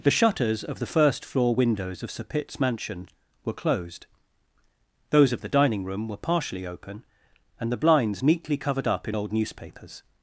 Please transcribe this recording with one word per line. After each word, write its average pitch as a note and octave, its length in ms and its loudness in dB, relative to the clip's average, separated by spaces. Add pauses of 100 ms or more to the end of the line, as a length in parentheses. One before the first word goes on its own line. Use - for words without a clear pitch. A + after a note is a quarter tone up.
The C#3+ 80 6
shutters A#2 520 2
of - 160 -6
the A#2+ 60 -2
first D3+ 380 2
floor B2 300 2
windows G2+ 480 0
of A2+ 100 -8
Sir - 140 -10
Pitt's - 360 -6
mansion A2 500 -2 (360)
were A2 80 -2
closed F#2+ 540 -4 (1040)
those C#3+ 220 6
of A2 80 -4
the G2+ 80 -8
dining A#2+ 360 2
room G2 220 -4
were G#2+ 100 -8
partially A#2 500 -4
open, G2 360 -10 (560)
and A#2 140 -2
the A#2+ 40 -2
blinds B2 460 2
neatly D3 360 2
covered C3+ 300 -2
up G#2+ 200 -2
in A2 100 -4
old G#2 180 -4
newspapers. F#2 680 -6 (200)